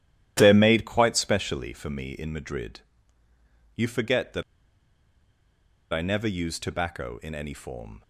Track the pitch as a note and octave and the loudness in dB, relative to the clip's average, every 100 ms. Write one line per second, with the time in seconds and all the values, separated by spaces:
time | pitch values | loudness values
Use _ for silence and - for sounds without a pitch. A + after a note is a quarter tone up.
0 | _ _ _ - G#2 G#2 A2 A2+ - - | _ _ _ 6 8 10 8 4 2 2
1 | A#2 - - G2+ - C#2+ A#1+ - D2 C#2 | 2 2 0 -2 -2 -8 -8 -10 -10 -8
2 | C2 - D#2 D#2 C2+ C#2 A1 - _ _ | -8 -10 -8 -10 -8 -8 -10 -16 _ _
3 | _ _ _ _ _ _ _ - A#2 C3 | _ _ _ _ _ _ _ -6 -4 -4
4 | A2 B2 - F#2 - _ _ _ _ _ | 0 -2 -2 -8 -10 _ _ _ _ _
5 | _ _ _ _ _ _ _ _ _ D#2+ | _ _ _ _ _ _ _ _ _ -4
6 | F2 G#2 A2 F2+ E2+ - - D#2+ E2+ - | -2 -2 -2 -4 -6 -6 -8 -4 -6 -6
7 | B1 A#1 D#2 D2+ D2 C#2+ D2 B1 A1 G#1+ | -12 -12 -12 -10 -10 -12 -14 -14 -16 -18